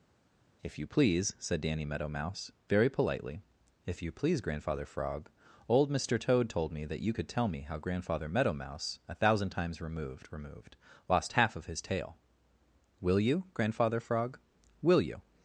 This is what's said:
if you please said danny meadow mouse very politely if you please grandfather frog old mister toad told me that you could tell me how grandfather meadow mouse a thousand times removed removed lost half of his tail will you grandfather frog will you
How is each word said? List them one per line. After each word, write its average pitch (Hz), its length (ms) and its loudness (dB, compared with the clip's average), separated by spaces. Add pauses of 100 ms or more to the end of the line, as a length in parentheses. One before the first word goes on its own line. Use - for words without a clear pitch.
(600)
if - 160 -6
you 73 80 -4
please 98 520 4
said 80 240 -2
danny 78 240 -2
meadow 73 240 -4
mouse 76 420 -6 (160)
very 107 220 4
politely 78 500 -2 (460)
if - 160 -4
you 82 100 -4
please 151 300 0
grandfather 76 420 -2
frog 71 460 -6 (400)
old 139 200 6
mister 131 280 0
toad 123 320 2
told 80 240 -2
me 76 120 -4
that 76 140 -4
you 110 140 0
could 87 180 -4
tell 120 180 -2
me 76 160 -2
how 78 160 -8
grandfather 82 520 -2
meadow 110 240 2
mouse 69 520 -8
a 87 80 -10
thousand 104 360 2
times 85 320 -4
removed 80 500 -8
removed 73 460 -12 (320)
lost 90 240 2
half 117 220 4
of 80 100 -8
his 82 160 -8
tail - 360 -4 (840)
will 92 180 4
you 139 320 2
grandfather 113 480 0
frog 120 380 -2 (440)
will 160 200 6
you 67 180 -4 (240)